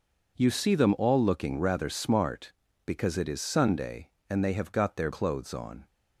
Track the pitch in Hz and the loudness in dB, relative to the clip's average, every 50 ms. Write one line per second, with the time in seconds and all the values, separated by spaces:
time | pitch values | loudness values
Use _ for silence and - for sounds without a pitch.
0 | _ _ _ _ _ _ _ - 123 127 - - - 208 202 156 131 104 101 - | _ _ _ _ _ _ _ 2 2 2 2 2 2 2 4 6 6 4 4 4
1 | 104 120 131 135 117 101 90 - - 71 67 69 87 92 92 90 80 71 - - | 2 2 4 4 4 2 2 0 -2 -4 -2 0 0 0 0 0 -2 -4 -6 -4
2 | - - 113 107 90 69 58 - - - _ _ _ _ _ _ _ - 87 - | 0 2 2 2 2 0 -4 -8 -14 -20 _ _ _ _ _ _ _ -8 -4 -2
3 | - 92 80 90 82 73 73 - - - - 160 139 107 92 71 65 60 60 58 | -2 -2 0 -2 -2 -2 -4 -6 -6 -2 0 2 2 2 2 -2 -4 -8 -10 -12
4 | - _ _ _ _ _ 98 98 98 98 92 104 92 - - 110 104 98 _ - | -16 _ _ _ _ _ -2 -2 0 0 -2 -2 -6 -2 0 0 0 0 _ -4
5 | 82 76 67 - 104 87 73 67 62 - - 64 58 55 58 65 - _ _ _ | -4 -4 -2 -2 -2 -2 -2 -4 -6 -10 -10 -10 -10 -12 -14 -16 -18 _ _ _
6 | _ _ _ _ | _ _ _ _